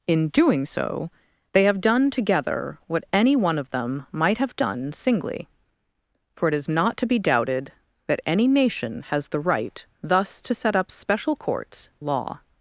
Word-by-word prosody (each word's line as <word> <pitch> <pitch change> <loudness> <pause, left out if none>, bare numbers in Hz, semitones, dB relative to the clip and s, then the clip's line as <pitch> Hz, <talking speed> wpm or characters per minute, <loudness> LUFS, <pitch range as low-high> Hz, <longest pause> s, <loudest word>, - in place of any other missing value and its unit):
In 160 -2 +2
doing 280 - +4
so, 165 +2 -4 0.4
they 195 - +7
have 200 -1 +3
done 240 +7 +4
together 220 -8 -1
what 165 0 -2
any 235 +8 +5
one 175 - +2
of 140 -2 -5
them 130 +2 -4
might 165 +7 +2
have 260 0 -2
done 140 - -3
singly; 245 +8 -2 0.9
for 170 - 0
it 155 - +1
is 145 0 -2
not 165 +8 +1
to - - -1
be 245 0 +2
doubted 130 - +1 0.4
that - - 0
any 200 +10 +3
nation 260 - +1
has 145 -1 -3
the 150 - -3
right 180 +4 -2 0.2
thus 190 +2 0
to 245 - -2
set 220 -3 -1
up 185 -1 +1
special 220 +10 -1
courts - - -6
law. - - -4
190 Hz, 170 wpm, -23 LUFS, 150-240 Hz, 0.9 s, they